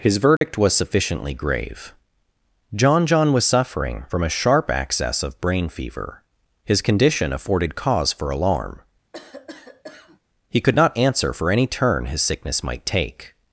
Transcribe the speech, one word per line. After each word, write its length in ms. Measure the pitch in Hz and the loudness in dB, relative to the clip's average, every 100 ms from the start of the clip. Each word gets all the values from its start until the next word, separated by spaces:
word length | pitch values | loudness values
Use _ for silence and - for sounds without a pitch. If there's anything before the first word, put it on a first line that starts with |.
His 160 | 110 101 | 2 2
verdict 400 | 135 160 - - | 4 4 0 2
was 160 | 101 | 2
sufficiently 640 | - 85 101 - 78 67 | 2 0 -2 -2 -4 -6
grave: 580 | 67 76 62 55 - - _ _ _ _ _ _ _ _ | -6 -4 -4 -6 -12 -18 _ _ _ _ _ _ _ _
John 320 | 104 131 160 | 2 4 4
John 280 | 165 160 151 | 4 4 4
was 120 | 131 | 2
suffering 600 | - 123 127 - 67 55 - | 2 0 0 -4 -4 -6 -6
from 140 | 87 | -2
a 160 | 82 - | -2 0
sharp 320 | 117 147 - | 2 2 2
access 540 | 65 67 - 64 - | -4 -4 -4 -2 -4
of 180 | 71 - | -6 -4
brain 280 | 87 92 82 | -2 0 -2
fever; 520 | - 62 - 50 - _ _ _ _ | -6 -10 -8 -12 -14 _ _ _ _
his 200 | - 104 | -2 0
condition 500 | - 101 139 - 76 | 2 4 2 2 -4
afforded 400 | 67 - 92 85 | -4 -2 0 0
cause 400 | - 135 107 71 | -2 -2 0 -2
for 160 | - 71 | -4 -6
alarm; 520 | 69 92 78 50 50 _ _ _ - - - - - 262 - - - _ _ _ _ _ | -2 0 0 -4 -12 _ _ _ -20 -18 -20 -20 -20 -20 -20 -20 -20 _ _ _ _ _
he 100 | 127 | 0
could 160 | - | 2
not 220 | 120 160 117 | 4 2 2
answer 340 | 131 - 71 | 0 0 -4
for 200 | - 82 | -2 0
any 160 | 107 131 | 2 0
turn 400 | - 127 73 62 | 0 0 0 -2
his 160 | 71 | -4
sickness 400 | - 78 - - | -4 -4 -4 -6
might 200 | 67 64 | -6 -8
take. 520 | - 95 67 - - _ _ | -2 -2 -2 -8 -20 _ _